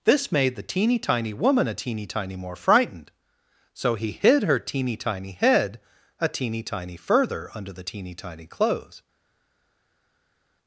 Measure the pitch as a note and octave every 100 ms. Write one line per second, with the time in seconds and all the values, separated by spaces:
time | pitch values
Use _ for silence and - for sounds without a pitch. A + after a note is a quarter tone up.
0 | - C#4 - D3+ C3 A2 F#2 F3+ A3 A#3+
1 | - B2 A2 G#2 A3 B3+ B2+ G2+ B2+ A2
2 | G#2 A2 F#2+ F#2 F#2 F2+ - A3+ A3+ F#2
3 | D2 _ _ _ _ _ _ - B2+ A2+
4 | A2 - G#3+ C#4+ F#3+ C3 - C#3 B2+ A2
5 | A#2 G2 G2 F2 A#3+ A#3 G#2 G#2 _ _
6 | _ _ D#3+ - B2 A2+ A2 G2+ F2+ F2
7 | - A#3+ C4 F2 F2 A2 G2 F#2 F2 G2+
8 | F2+ F2 F#2 D#2+ E2 - A3+ C3+ - -
9 | _ _ _ _ _ _ _ _ _ _
10 | _ _ _ _ _ _